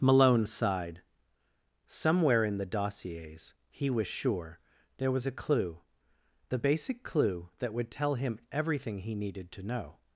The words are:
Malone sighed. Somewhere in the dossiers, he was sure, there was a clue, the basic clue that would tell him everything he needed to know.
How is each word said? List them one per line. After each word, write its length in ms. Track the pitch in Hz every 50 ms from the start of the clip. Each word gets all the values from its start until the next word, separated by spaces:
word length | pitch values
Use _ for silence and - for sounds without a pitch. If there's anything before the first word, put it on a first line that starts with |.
| 131
Malone 440 | 131 135 135 135 131 123 117 107
sighed. 560 | 101 - - 117 104 95 92 87 85 85 92 _ _ _ _ _ _ _ _ _ _ _ _ _ _ _ _ _
Somewhere 580 | _ - - - 160 170 185 170 143 123 113 110
in 140 | 107 101
the 80 | 98 98
dossiers, 880 | 92 110 104 101 101 - - - 90 82 82 80 78 78 78 - - _ _ _ _
he 180 | _ - 139
was 200 | 139 123 113 101
sure, 520 | - - - - 131 107 90 82 80 85 _ _ _ _ _ _ _ _
there 140 | - 131 135
was 160 | 131 131 120
a 40 | 131
clue, 460 | 127 - - - 147 123 98 87 82 82 _ _ _ _ _ _ _ _ _ _ _ _ _ _
the 80 | 131
basic 460 | 117 - 139 151 160 - - 240 - _
clue 460 | - - 160 127 104 92 87 85 - _ _
that 120 | 123 113
would 200 | 104 120 117 113
tell 240 | - - 147 147 143
him 240 | 120 135 127 110 - _ _
everything 500 | - 147 156 165 180 139 - 120 104 98
he 120 | 90 110 110
needed 380 | 104 104 101 92 95 90 87
to 100 | - -
know. 360 | 92 104 123 120 85 73 73 _ _ _ _